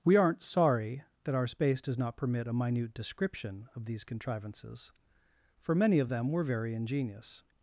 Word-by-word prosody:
We 180 +4 +8
aren't 180 -5 +6
sorry 140 -8 +2 0.2
that 145 - 0
our 130 -1 +2
space 130 +2 +1
does 130 -3 -3
not 120 -2 -2
permit 120 -3 -1
a 115 - -4
minute 120 -1 0
description 115 - -5
of 120 -2 -9
these 110 -2 -6
contrivances, 110 -3 -8 0.7
for 165 - 0
many 195 -3 +6
of 130 -3 0
them 125 +1 -1
were 170 +1 +1
very 115 -3 -2
ingenious. 115 -1 -4
125 Hz, 175 wpm, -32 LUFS, 115-145 Hz, 0.7 s, We